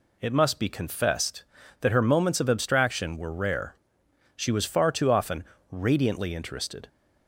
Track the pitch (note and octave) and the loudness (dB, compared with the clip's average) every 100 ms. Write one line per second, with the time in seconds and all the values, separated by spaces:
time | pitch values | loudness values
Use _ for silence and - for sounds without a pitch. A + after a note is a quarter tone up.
0 | _ _ A#2 C3+ D3+ - G#2 - E2+ - | _ _ -2 2 2 2 -4 -4 -8 0
1 | A2 - - - _ - - _ G#2 A#2+ | 0 0 -4 -6 _ -20 -20 _ 2 2
2 | A2+ D#3 F3+ - B2+ A2+ - C3+ B2+ - | 4 4 2 0 0 0 2 2 2 -2
3 | E2 E2 E2 E2 G2 C#2+ - _ _ _ | -6 -4 -6 -4 -2 -2 -6 _ _ _
4 | _ _ _ - - A2 - E3+ E3 - | _ _ _ -6 -2 0 0 2 2 2
5 | C#3 A2 - E2 - _ _ F#2 G#2 D3 | 4 4 2 -8 -8 _ _ -2 2 2
6 | B2 F#2+ F#2+ E2 - B1+ - - - _ | 2 0 -4 -6 -8 -8 -8 -10 -16 _
7 | _ _ | _ _